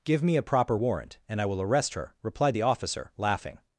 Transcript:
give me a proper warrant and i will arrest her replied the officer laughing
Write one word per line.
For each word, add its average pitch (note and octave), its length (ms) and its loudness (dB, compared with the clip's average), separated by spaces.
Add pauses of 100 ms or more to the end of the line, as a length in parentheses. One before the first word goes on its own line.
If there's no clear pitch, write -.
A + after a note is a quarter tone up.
give D3+ 200 2
me E3+ 120 4
a C#3+ 60 4
proper B2 340 2
warrant G#2 540 -2
and G#2+ 140 -2
i G#2 60 2
will G2 140 -2
arrest A#2 340 0
her - 260 -8
replied B2+ 340 0
the G#2+ 100 -2
officer - 540 -2
laughing G2+ 420 -4 (200)